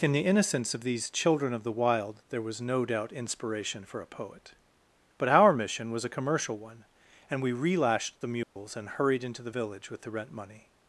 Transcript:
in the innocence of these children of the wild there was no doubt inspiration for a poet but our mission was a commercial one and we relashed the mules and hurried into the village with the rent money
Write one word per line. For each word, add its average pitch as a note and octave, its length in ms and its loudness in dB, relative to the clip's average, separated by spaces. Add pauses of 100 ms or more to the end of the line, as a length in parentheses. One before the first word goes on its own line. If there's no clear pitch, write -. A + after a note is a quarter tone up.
in D3 120 4
the D3 120 2
innocence F#3+ 480 2
of A#2 80 -6
these A#2+ 300 -4
children C#3+ 420 2
of A2 100 -6
the A#2 80 -2
wild A2 600 0
there A#2+ 100 -4
was A2 180 -6
no B2 280 0
doubt A2+ 260 -2
inspiration A2 720 -6
for A2 160 -10
a E2+ 60 -12
poet - 460 -14 (680)
but B2+ 100 2
our F3+ 240 10
mission A2+ 380 -2
was A#2 120 -2
a A#2+ 120 -6
commercial C#3 420 -2
one A2 280 -18 (440)
and C3+ 140 -2
we B2+ 80 2
relashed B2+ 680 2
the C3 80 -8
mules A#2 480 -6
and G#2 140 -10
hurried C3 340 2
into B2 200 -10
the A#2 80 -8
village G#2+ 400 -6
with A2 140 -12
the A#2+ 60 -10
rent G#2+ 220 -8
money G#2+ 400 -16 (160)